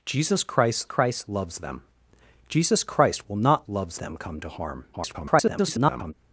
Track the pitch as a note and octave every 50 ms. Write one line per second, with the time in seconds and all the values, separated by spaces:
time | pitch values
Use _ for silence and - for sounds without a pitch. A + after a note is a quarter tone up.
0 | _ - - C3 D#3 - G3+ F3+ - - - - A#2+ A#2 A2+ - - _ - -
1 | C3 B2 A#2+ - - - G2+ G2 F#2+ E2+ E2 - - C#2 C2 B1+ - _ _ _
2 | _ _ _ _ _ _ _ _ _ _ - D3+ E3 - A3+ - - - - -
3 | D3 G#2 - - - - G2+ G2+ A2 C#3 D3+ - _ - G2+ G2 F#2 E2+ - -
4 | E2+ D2+ D#2+ D#2+ - F2+ D#2 D2+ - - - - E2+ D2+ C#2 B1+ - _ _ -
5 | E2+ - - - D2+ C#2+ - D#3 - A3 F3 - G3 E3 - A2+ C3+ D#3 - -
6 | - - - _ _ _